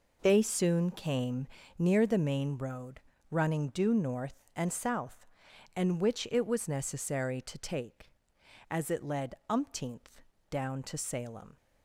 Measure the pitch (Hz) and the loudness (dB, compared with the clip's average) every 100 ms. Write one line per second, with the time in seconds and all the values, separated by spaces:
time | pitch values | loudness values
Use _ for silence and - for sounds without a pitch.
0 | _ _ 190 202 220 - 175 170 175 - | _ _ 6 6 6 2 4 4 2 0
1 | 160 135 123 127 139 - - - 175 202 | -2 0 0 -2 -6 -10 -20 0 4 6
2 | 220 220 147 139 139 135 131 127 127 127 | 6 4 2 2 0 -2 -4 -6 -10 -16
3 | - _ _ 165 156 156 143 180 202 233 | -20 _ _ 0 2 2 0 0 2 4
4 | 143 123 135 - _ - 175 - 240 226 | 2 -2 -6 -10 _ -4 -4 -2 -2 -2
5 | 127 - - _ - - - 180 185 170 | -4 -12 -20 _ -20 -20 -12 0 0 4
6 | 202 247 - 240 220 233 - 139 - 139 | 2 0 0 0 2 -2 0 -4 -4 -6
7 | - 139 131 127 - - - 160 117 _ | -4 -2 -2 -4 -8 -12 -6 -6 -6 _
8 | - _ _ _ - - - 165 151 170 | -20 _ _ _ -20 -20 -6 -4 -2 -2
9 | 147 143 135 - - 226 285 - 247 233 | -2 -4 -4 -8 -2 -2 -2 -6 -8 -10
10 | - - - _ _ 143 131 135 131 147 | -18 -20 -20 _ _ -4 -2 -4 -6 -8
11 | - 131 120 113 101 - _ _ | -6 -6 -6 -12 -16 -20 _ _